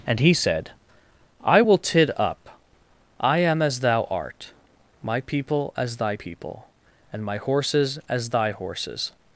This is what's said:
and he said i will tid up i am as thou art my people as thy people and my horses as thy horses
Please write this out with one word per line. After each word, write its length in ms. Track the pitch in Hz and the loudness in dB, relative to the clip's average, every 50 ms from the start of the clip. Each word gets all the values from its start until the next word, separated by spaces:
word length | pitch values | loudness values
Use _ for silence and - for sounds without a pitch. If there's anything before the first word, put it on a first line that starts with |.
| - | 0
and 140 | - 117 107 | -2 0 4
he 140 | 131 170 170 | 6 4 4
said 380 | - - 98 82 80 78 - - _ _ _ _ - _ _ _ _ _ _ _ _ - | 4 2 0 0 -2 -4 -8 -18 _ _ _ _ -20 _ _ _ _ _ _ _ _ 2
i 160 | - 147 202 | 4 6 6
will 180 | 240 220 202 | 6 6 4
tid 340 | 175 - - - 165 160 135 - | 2 2 2 4 4 4 4 2
up 320 | - 107 87 80 _ _ - - _ _ _ _ _ _ _ _ _ _ _ _ _ | -2 -2 -2 -2 _ _ -20 -20 _ _ _ _ _ _ _ _ _ _ _ _ _
i 200 | - 127 151 175 | 0 2 2 4
am 220 | 175 170 156 160 | 2 2 2 2
as 200 | 156 147 127 123 | 0 0 0 0
thou 260 | 127 123 117 117 - - | 0 2 2 2 0 -2
art 420 | 95 87 76 64 - _ - - - _ _ _ _ _ _ _ _ _ - | -4 -6 -6 -8 -12 _ -20 -20 -20 _ _ _ _ _ _ _ _ _ -6
my 160 | 113 113 127 | -4 -4 -4
people 540 | 127 - 143 143 135 - 151 143 143 - - | -4 -4 -4 -4 -2 -2 -2 -2 -2 -4 -4
as 200 | - 127 120 117 | -6 -6 -6 -4
thy 200 | 117 113 107 104 | -4 -4 -4 -4
people 520 | 104 - 87 82 _ - 80 - - - - _ _ _ _ _ _ _ _ | -6 -8 -12 -12 _ -12 -12 -12 -12 -16 -20 _ _ _ _ _ _ _ _
and 120 | - 107 107 | -10 -8 -6
my 120 | 101 101 | -6 -6
horses 600 | 104 - 131 135 143 139 - - 147 143 131 135 156 - - | -6 -2 0 0 0 0 0 0 0 0 0 -4 -10 -8 -6
as 220 | 123 123 117 117 | -4 -4 -4 -2
thy 200 | 123 120 110 107 | -2 0 0 0
horses 600 | 101 - 95 92 92 - - - 58 - - - - _ _ _ _ | -2 -6 -8 -10 -8 -8 -10 -10 -8 -8 -10 -10 -10 _ _ _ _